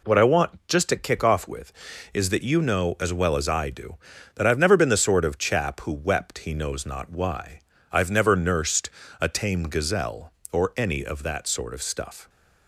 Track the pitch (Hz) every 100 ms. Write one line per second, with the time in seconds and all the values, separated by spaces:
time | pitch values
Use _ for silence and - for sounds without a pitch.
0 | - 104 117 170 170 - - 254 - 123
1 | - 117 117 101 - - - - - -
2 | - 104 95 98 117 165 147 95 87 -
3 | 90 87 90 71 76 80 73 64 - -
4 | - - - - 107 123 180 190 151 104
5 | - 92 80 69 - 95 71 - - 73
6 | 80 92 - - - 78 73 69 - 67
7 | - 82 92 76 - 76 _ _ _ 85
8 | 90 104 107 92 85 85 78 - - -
9 | - - 80 - 104 90 78 78 76 101
10 | 60 55 - _ - 87 92 - 110 73
11 | - 76 76 73 - - 60 62 - -
12 | - - - _ _ _